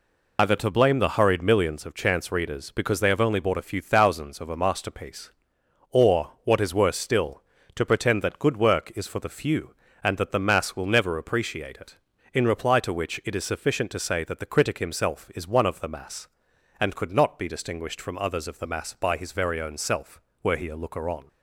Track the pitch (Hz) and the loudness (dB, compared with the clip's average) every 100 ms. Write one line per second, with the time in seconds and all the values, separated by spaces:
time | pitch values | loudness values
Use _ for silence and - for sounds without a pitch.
0 | _ _ _ - 101 101 110 95 135 139 | _ _ _ 0 2 2 2 4 4 4
1 | 92 - 101 90 90 110 82 76 85 - | 2 4 4 4 4 2 2 -4 -12 -2
2 | 107 90 - 90 80 71 - - 101 98 | 0 0 -2 -4 -4 -8 -8 -6 -2 2
3 | 101 98 113 104 92 87 - 95 - 110 | 2 2 2 2 0 -4 -4 -8 2 4
4 | 107 80 73 - 82 80 92 - - - | 4 2 -10 -12 -10 -2 -2 -2 -8 -12
5 | 69 - - _ _ _ _ _ _ 127 | -16 -16 -20 _ _ _ _ _ _ 6
6 | 117 87 73 _ - 110 98 92 95 - | 6 6 0 _ 0 2 2 2 2 0
7 | - 110 76 69 _ _ _ - 117 110 | 0 0 0 -8 _ _ _ -6 2 2
8 | 123 107 92 - 147 110 110 85 - - | 4 2 0 0 -2 4 4 4 -2 -10
9 | - 104 87 - 143 147 71 _ _ _ | -8 -8 -10 -8 -4 -4 -4 _ _ _
10 | 104 98 98 101 98 101 - - 95 117 | -2 0 -2 0 2 2 2 -6 2 2
11 | 95 80 - 117 110 - 69 - - _ | 2 -4 -2 -4 -4 -8 -12 -16 -20 _
12 | _ _ _ 131 120 107 123 127 107 85 | _ _ _ 0 2 2 4 2 2 -4
13 | 80 - - 98 - 104 - - - 90 | -4 -6 -6 -6 -4 -2 -2 -2 -4 -4
14 | - 87 80 90 - - 139 - 87 - | -4 -4 -4 -8 0 2 2 0 -6 -2
15 | 95 73 - - 87 123 98 - 80 76 | -4 -4 -12 -12 0 2 2 -2 -10 -10
16 | - - - _ _ _ _ _ 104 - | -12 -16 -16 _ _ _ _ _ -4 -2
17 | 92 104 147 - 87 80 - 85 82 - | -2 2 0 0 -8 -8 -8 -8 -8 -8
18 | - 90 98 87 80 - 87 82 - - | -10 -6 -4 -4 -8 -10 -8 -6 -8 -4
19 | 92 82 87 - 90 82 78 76 - 95 | -2 -2 -6 -4 -4 -4 -6 -8 -4 -4
20 | - - _ _ 101 82 85 78 82 87 | -6 -20 _ _ -2 -2 -4 -8 -8 -6
21 | 82 80 - _ | -6 -6 -10 _